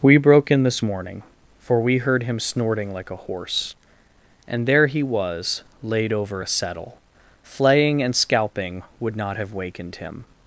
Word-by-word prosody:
We 140 +2 +10
broke 145 0 +6
in 140 -2 +4
this 125 -2 +1
morning, 95 -5 -6 0.4
for 120 -2 +3
we 125 +2 +2
heard 130 -1 +1
him 120 -1 -4
snorting 110 -4 -2
like 95 0 -11
a - - -9
horse; - - -5 0.7
and 120 0 -4
there 150 +4 +6
he 145 +1 -3
was, 90 -9 -3 0.2
laid 110 0 -2
over 100 -2 -4
a 95 - -8
settle: - - -3 0.5
flaying 145 +2 +3
and 125 -1 -1
scalping 100 -6 0 0.2
would 115 -2 -5
not 100 -1 -5
have 105 -1 -7
wakened 90 -2 -10
him. - - -13
115 Hz, 165 wpm, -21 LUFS, 100-130 Hz, 0.7 s, We